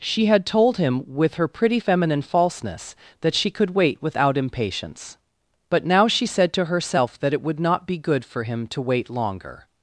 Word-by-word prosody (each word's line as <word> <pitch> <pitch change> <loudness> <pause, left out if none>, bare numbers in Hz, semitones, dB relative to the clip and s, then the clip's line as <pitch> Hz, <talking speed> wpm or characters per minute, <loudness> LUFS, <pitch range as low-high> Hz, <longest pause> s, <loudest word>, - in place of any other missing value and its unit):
She 220 -1 +1
had 210 -3 +4
told 225 +2 +4
him, 130 -7 0
with 155 +4 -1
her 165 -1 0
pretty 230 +7 +1
feminine 175 -9 +1
falseness, 170 - -2 0.3
that 160 -1 0
she 205 - +2
could 205 -2 -1
wait 180 -8 +1
without 140 -3 +1
impatience; 120 -8 -5 0.5
but - - +1
now 190 +5 +5
she 235 +1 +2
said 185 -6 +1
to 185 -2 +1
herself 155 -9 -1
that 140 +1 -1
it 150 - -1
would 160 +1 -4
not 175 +2 0
be 180 -2 -4
good 145 -5 -1
for 120 0 -7
him 115 -1 -6
to 140 - -6
wait 125 -3 -2
longer. 110 -7 -7
160 Hz, 195 wpm, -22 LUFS, 130-185 Hz, 0.5 s, now